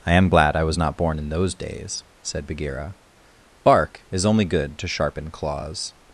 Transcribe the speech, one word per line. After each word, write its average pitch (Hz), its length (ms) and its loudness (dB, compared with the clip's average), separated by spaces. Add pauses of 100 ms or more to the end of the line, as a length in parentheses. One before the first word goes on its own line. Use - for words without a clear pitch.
"I 85 100 2
am 92 160 6
glad 78 280 4
I 80 80 2
was 80 140 0
not 78 180 0
born 80 240 -2
in 76 80 -8
those 85 260 -2
days," - 500 -10 (180)
said 78 240 -8
Bagheera. 76 500 -8 (680)
"Bark 104 460 4
is 92 140 -2
only 110 220 4
good 78 320 -2
to 92 100 -8
sharpen 76 420 -4
claws." 76 640 -8 (200)